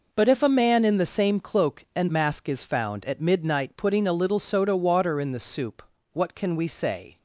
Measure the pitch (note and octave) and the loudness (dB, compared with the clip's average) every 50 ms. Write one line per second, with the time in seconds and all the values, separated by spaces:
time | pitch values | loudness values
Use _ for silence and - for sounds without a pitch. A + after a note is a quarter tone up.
0 | _ _ _ - G#3+ A#3 C4 B3+ D4 C#4+ C4+ B3+ A#3+ A#3 A#3 A#3 A3+ G#3+ G#3 F#3+ | _ _ _ 2 4 4 4 4 4 2 4 4 4 4 4 4 4 4 2 2
1 | F3 - - - G3+ G3+ G#3 G3 - - - G#3 E3+ C#3+ - - - _ _ E3+ | 0 0 0 0 0 2 0 0 -4 -2 0 2 2 2 0 -6 -20 _ _ -2
2 | F3+ F3 D#3+ D#3+ D#3 D3 C#3+ - _ - C#3 B2+ - - D3 B2 A2+ G#2 G#2 G2+ | -2 0 0 0 0 0 -2 -4 _ -6 -6 -6 -4 -4 -4 -2 -2 -4 -6 -6
3 | - - C#3+ - D#3+ E3+ F#3+ F3+ D#3+ D#3+ D3+ C#3+ C#3 - _ - - G3+ G3 G#3 | -6 -8 -6 -2 0 0 0 0 0 -2 -2 -2 -4 -6 _ -4 -2 0 0 0
4 | G#3 F#3 F3 E3+ F3+ F#3 G#3 G3+ - - - G3 G3 G3+ G3 F#3 F3 F3 F3 F#3 | 0 0 0 0 0 0 -2 -2 -2 -2 -2 0 0 2 0 0 2 2 2 2
5 | F#3 F3+ D3+ C#3+ C#3+ C#3 B2+ A#2+ - - - - C3 A2 _ - - _ _ _ | 2 0 -2 -2 -4 -4 -6 -8 -10 -10 -8 -6 -6 -6 _ -14 -20 _ _ _
6 | _ _ _ D#3 F3+ E3 _ - G3+ F#3 E3+ E3 E3 E3 - - - B2+ G2+ F2 | _ _ _ -4 -4 -4 _ -6 -4 -2 -2 -2 -4 -4 -4 -4 -4 -4 -4 -6
7 | F#2 C#2 _ _ | -10 -18 _ _